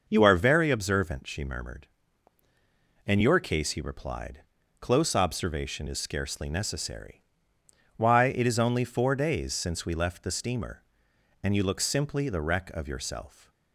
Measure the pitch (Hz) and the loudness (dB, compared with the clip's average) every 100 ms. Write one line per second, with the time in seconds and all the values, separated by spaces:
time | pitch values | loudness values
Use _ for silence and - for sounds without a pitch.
0 | _ 214 104 90 117 160 160 117 95 98 | _ 6 8 8 6 4 4 0 2 0
1 | 95 67 - - 69 62 60 - - _ | 0 -6 -8 -8 -6 -8 -10 -14 -18 _
2 | _ _ _ _ _ _ _ _ _ _ | _ _ _ _ _ _ _ _ _ _
3 | - 101 113 180 - 80 76 - 69 - | 0 4 6 4 2 -2 -2 -6 -8 -10
4 | 67 58 60 65 _ _ _ _ - 127 | -10 -10 -10 -14 _ _ _ _ 2 2
5 | 165 110 90 - 92 76 69 - 73 69 | 4 2 2 0 -4 -4 -6 -6 -6 -6
6 | - 73 69 - 73 82 107 - - 55 | -6 -6 -6 -8 -6 -4 -4 -6 -8 -10
7 | 50 - _ _ _ _ _ _ _ - | -16 -20 _ _ _ _ _ _ _ 0
8 | 113 120 127 - 120 120 117 123 123 - | 4 6 4 2 0 2 2 0 -2 0
9 | 127 135 151 87 67 - 87 80 90 82 | 0 0 0 -2 -4 -4 -4 -4 -4 -2
10 | 87 - 90 - 120 123 60 - _ _ | -2 -4 -8 -6 -4 -4 -6 -12 _ _
11 | _ _ _ _ 95 101 95 95 - 139 | _ _ _ _ 0 2 2 0 -2 -2
12 | 147 143 143 90 76 90 90 - 73 65 | -2 -2 -2 -2 0 -2 -2 -8 -6 -8
13 | - 57 - - _ _ _ | -8 -10 -12 -20 _ _ _